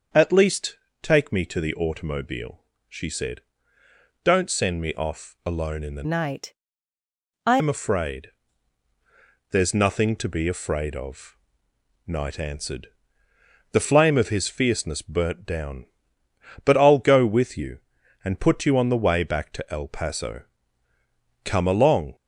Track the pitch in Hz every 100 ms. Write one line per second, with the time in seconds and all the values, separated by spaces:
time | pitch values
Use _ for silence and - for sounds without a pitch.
0 | _ 151 156 185 185 - - - _ _
1 | - 156 - 98 82 - 78 - 82 78
2 | 80 71 69 64 57 - _ _ _ -
3 | 80 - 64 62 _ _ _ _ _ _
4 | _ _ - 185 185 - 101 85 80 -
5 | 78 80 - _ 87 85 80 78 76 71
6 | 104 165 156 135 - _ _ _ _ _
7 | _ _ _ _ - 262 151 - - 95
8 | 78 65 - _ _ _ _ _ _ _
9 | _ _ _ _ _ 98 90 107 98 -
10 | 110 110 98 82 82 90 - 76 76 69
11 | 67 65 - _ _ _ _ _ _ _
12 | - 80 71 - 76 73 - 65 - _
13 | _ _ _ _ _ _ _ 107 - 143
14 | 160 143 107 104 - - 127 110 - 73
15 | - 82 85 - - 82 73 65 62 _
16 | _ _ _ _ - - - 135 143 143
17 | 139 135 120 110 127 - 67 65 _ _
18 | _ _ 95 92 165 156 151 135 123 123
19 | 101 87 85 76 - - - 76 73 -
20 | 78 - 60 55 _ _ _ _ _ _
21 | _ _ _ _ - 95 90 101 143 123
22 | 71 -